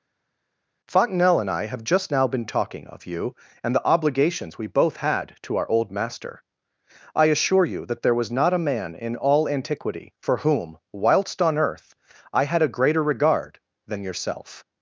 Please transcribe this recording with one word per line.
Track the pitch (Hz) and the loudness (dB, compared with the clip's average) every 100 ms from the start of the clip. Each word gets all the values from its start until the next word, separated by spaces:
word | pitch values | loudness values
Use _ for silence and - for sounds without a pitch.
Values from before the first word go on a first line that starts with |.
| _ _ _ _ _ _ _ _ | _ _ _ _ _ _ _ _
Fontenelle | _ 180 233 185 180 160 | _ 2 2 2 4 4
and | 101 | 2
I | 85 107 | -2 -4
have | 120 | -6
just | 113 185 - | 0 0 2
now | 139 131 | 0 0
been | 123 | 0
talking | 110 120 101 78 - | -2 -2 -4 -6 -14
of | 73 90 | -16 -8
you, | 85 110 - - _ | -4 -4 -8 -20 _
and | 120 | 0
the | 127 | 0
obligations | - 165 151 135 156 175 87 - | 2 2 2 2 0 0 -10 -8
we | 107 | -2
both | 139 160 - | 2 2 0
had | 147 110 - - | -2 -2 -6 -14
to | - | -4
our | 104 - | -2 2
old | 113 110 | 0 0
master: | 101 117 - - - _ _ _ _ _ - - | -4 -6 -6 -12 -14 _ _ _ _ _ -20 -6
I | - 156 | 2 2
assure | 151 - 190 | 2 2 2
you | 156 92 | 2 -2
that | 90 120 | -6 -2
there | 127 | 2
was | 120 110 | 2 0
not | 120 160 | 0 0
a | 180 | 0
man | 156 120 87 | -2 -2 -6
in | 82 117 | -8 -6
all | - 139 147 156 | -2 2 2 2
antiquity | 143 - - 110 87 - _ | -4 -4 -6 -4 -6 -12 _
for | - 123 | -2 0
whom, | 151 135 82 80 _ | 0 0 -4 -14 _
whilst | 101 110 175 - - | -2 2 2 0 -2
on | 170 151 | 0 2
earth, | 135 80 _ _ _ - - | -2 -4 _ _ _ -20 -4
I | 117 | -2
had | 139 165 | 0 2
a | 151 | 0
greater | - 135 156 | 2 2 2
regard | 151 120 151 110 71 - _ _ - | 0 2 2 2 -2 -16 _ _ -8
than | 101 | -6
yourself." | 95 90 - - - - _ _ | -6 -6 -6 -8 -12 -20 _ _